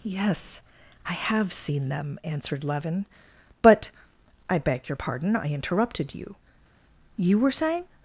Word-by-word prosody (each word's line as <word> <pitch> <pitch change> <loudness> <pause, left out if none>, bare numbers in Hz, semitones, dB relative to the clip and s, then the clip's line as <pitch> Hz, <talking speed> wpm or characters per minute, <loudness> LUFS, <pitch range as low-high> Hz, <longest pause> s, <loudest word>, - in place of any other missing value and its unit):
"Yes, 200 -4 -1 0.4
I - - -3
have 215 -4 0
seen 140 -3 -1
them," 145 +1 -5
answered 150 -1 -5
Levin. 160 +6 -3 0.6
"But, 220 -3 +9 0.6
I 180 - +3
beg 130 -4 -2
your 145 - -3
pardon, 165 - -2
I 150 -10 -2
interrupted 175 - -2
you... - - -13 0.8
you 195 +1 +4
were 270 +3 +4
saying?" 325 +5 0
175 Hz, 135 wpm, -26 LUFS, 145-215 Hz, 0.8 s, But